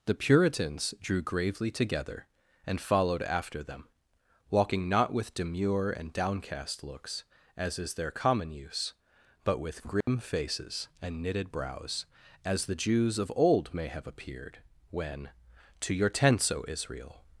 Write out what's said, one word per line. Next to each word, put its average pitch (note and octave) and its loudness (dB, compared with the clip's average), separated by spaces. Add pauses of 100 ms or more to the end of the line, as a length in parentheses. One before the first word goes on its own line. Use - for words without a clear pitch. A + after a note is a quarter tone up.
The G#2 2
Puritans - 4
drew F#2 0
gravely F#2 -2
together - -2 (380)
and F#2+ -2
followed F#2 4
after E2 -2
them, C2+ -12 (640)
walking G2 4
not G#2 4
with A2+ -2
demure G2 0
and E2 -8
downcast F#2 -2
looks, - -10 (320)
as F2 -4
is F2 -6
their D#2+ -4
common A2 2
use, C#2 -8 (500)
but F#2+ 2
with D#2+ -6
grim B2 0
faces - -4 (140)
and E2 -6
knitted F#2 -2
brows, C2 -6 (360)
as F#2+ 0
the F#2+ -2
Jews A2+ 2
of F#2+ -2
old C#3+ 4
may E2 -4
have D2 -8
appeared C2 -12 (300)
when, D2 -6 (500)
'To - -2
your G2 4
tents, C3 6
O C#2+ -4
Israel! - -10 (160)